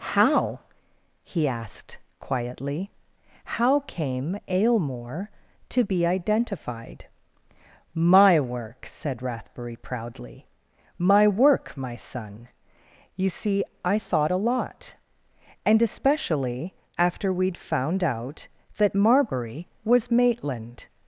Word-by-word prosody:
"How?" -, -, +3 dB, 0.6 s
he 160 Hz, -4 st, -1 dB
asked 115 Hz, -6 st, -7 dB, 0.2 s
quietly. 135 Hz, +8 st, -4 dB, 0.5 s
"How 260 Hz, +5 st, +2 dB
came 155 Hz, -, -4 dB
Aylmore 185 Hz, -, 0 dB, 0.4 s
to 250 Hz, -, +3 dB
be 180 Hz, -5 st, +1 dB
identified?" 185 Hz, -, -2 dB, 0.9 s
"My 175 Hz, +1 st, +7 dB
work," 125 Hz, -3 st, -6 dB
said 130 Hz, -5 st, -6 dB
Rathbury 120 Hz, -1 st, -7 dB
proudly. 115 Hz, -, -9 dB, 0.5 s
"My 200 Hz, +4 st, +6 dB
work, 250 Hz, -, +3 dB
my 130 Hz, -3 st, -5 dB
son. 115 Hz, -1 st, -9 dB, 0.7 s
You 190 Hz, +1 st, +1 dB
see, 200 Hz, +2 st, 0 dB, 0.2 s
I 200 Hz, +4 st, +2 dB
thought 155 Hz, -7 st, 0 dB
a 185 Hz, +1 st, +1 dB
lot. 240 Hz, +4 st, -2 dB, 0.7 s
And 220 Hz, +2 st, +6 dB
especially 170 Hz, -, 0 dB, 0.2 s
after 180 Hz, +3 st, +1 dB
we'd 185 Hz, 0 st, 0 dB
found 170 Hz, +8 st, -1 dB
out 130 Hz, -2 st, -3 dB, 0.3 s
that 205 Hz, -1 st, +2 dB
Marbury 190 Hz, -, +2 dB, 0.2 s
was 240 Hz, +1 st, +3 dB
Maitland." 145 Hz, -, 0 dB
175 Hz, 100 wpm, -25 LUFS, 125-205 Hz, 0.9 s, My